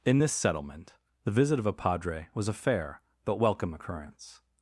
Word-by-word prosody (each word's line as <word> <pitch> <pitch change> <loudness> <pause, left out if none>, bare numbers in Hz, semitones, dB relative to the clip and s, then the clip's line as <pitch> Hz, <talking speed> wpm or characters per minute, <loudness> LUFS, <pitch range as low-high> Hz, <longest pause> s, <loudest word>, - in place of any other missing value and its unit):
In 125 +2 +6
this 150 -1 +5
settlement, 75 +2 -1 0.3
the - - 0
visit 140 +6 +5
of 110 - -2
a 105 - +3
padre 85 -3 -2
was 110 -2 -3
a 110 - 0
fair 95 - -1 0.2
but - - -1
welcome 85 - +2
occurrence. 75 -1 -12
90 Hz, 180 wpm, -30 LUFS, 80-120 Hz, 0.3 s, In